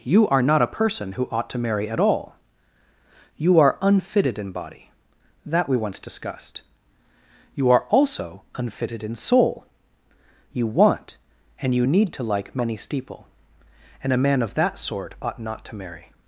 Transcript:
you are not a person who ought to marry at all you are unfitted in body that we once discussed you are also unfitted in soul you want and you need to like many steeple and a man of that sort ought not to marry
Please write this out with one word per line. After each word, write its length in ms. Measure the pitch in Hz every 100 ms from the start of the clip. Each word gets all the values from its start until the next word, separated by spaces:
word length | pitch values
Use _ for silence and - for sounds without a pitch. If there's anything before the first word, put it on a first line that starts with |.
you 240 | 123 190 220
are 120 | 135
not 220 | 131 151
a 40 | 123
person 440 | - 220 - 95
who 140 | 98 127
ought 180 | 113 -
to 80 | 123
marry 280 | 117 107 104
at 120 | 117
all 360 | 208 113 - - _ _ _ _ _ _ _ _ _ _
you 220 | 160 175
are 180 | 139 -
unfitted 580 | 196 202 - 208 147 110
in 120 | 98
body 400 | 90 78 62 _ _ _ _ _ _
that 240 | - 165 170
we 80 | 127
once 220 | 107 95
discussed 640 | - - 107 - - - _ _ _ _ _ _ _ _ _
you 160 | - 127
are 160 | 123 -
also 540 | 240 285 - 87 90 _
unfitted 480 | - 120 - 110 113
in 120 | 107
soul 500 | 120 - 254 143 - _ _ _ _ _ _ _ _ _
you 140 | 127
want 520 | 113 120 202 110 - - _ _ _ _
and 160 | 131
you 100 | 123
need 300 | 123 180 202
to 100 | -
like 320 | 113 101 98
many 220 | 131 117 110
steeple 500 | - 139 127 - - _ _ _ - _ - -
and 120 | 135
a 40 | 123
man 240 | 139 135
of 140 | 110
that 240 | 147 180 -
sort 360 | - 214 92 -
ought 200 | 123 117
not 240 | 110 110
to 100 | -
marry 380 | 107 92 82 - _